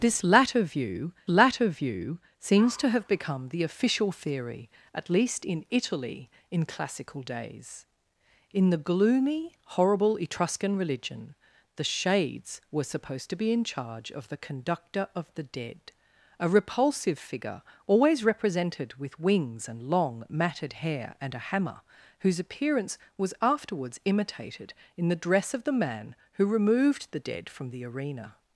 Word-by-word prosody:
This 235 -3 +4
latter 235 +5 +7
view 145 - -4
latter 235 +5 +7
view 140 - -5 0.2
seems 225 +4 +5
to 280 - +3
have 235 -4 +1
become 140 -10 -2
the 170 0 -1
official 215 - +1
theory, 125 - -7 0.2
at - - -8
least 210 +8 +2
in 165 -5 -4
Italy, 140 - -2 0.2
in 170 -3 0
classical 140 -2 -8
days. 120 -3 -11 0.7
In 190 -2 +5
the 170 - +3
gloomy, 260 - +2
horrible 205 +4 +3
Etruscan 175 +4 -1
religion, 155 - -5 0.4
the - - -4
shades 185 -5 0
were 150 -1 0
supposed 135 -2 -7
to 190 - -5
be 220 +3 +1
in 235 0 +2
charge 115 - -7
of 140 -5 -12
the 145 - -9
Conductor 170 +7 -5
of 175 -3 -8
the 160 - -8
Dead 125 -3 -11 0.5
a 170 - +2
repulsive 250 - +3
figure, - - -9 0.2
always 255 +5 +6
represented 175 - 0
with 140 +3 -11
wings 160 - +1
and 115 0 -11
long, 135 -6 0
matted 160 -1 -2
hair 150 -8 -5
and 135 -1 -6
a 125 -2 -9
hammer, 195 -3 -2 0.4
whose 185 -2 +2
appearance 255 - -2 0.2
was 195 0 -2
afterwards 225 - 0
imitated 200 +1 -2 0.2
in 175 -1 -1
the 175 - +3
dress 185 +8 +1
of 250 - -4
the 295 - -1
man 125 - -2 0.2
who 195 - +3
removed 225 +7 +3
the - - -5
dead - - -8
from 130 -3 -11
the 125 -1 -10
arena. 120 -4 -9
175 Hz, 150 wpm, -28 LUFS, 140-210 Hz, 0.7 s, latter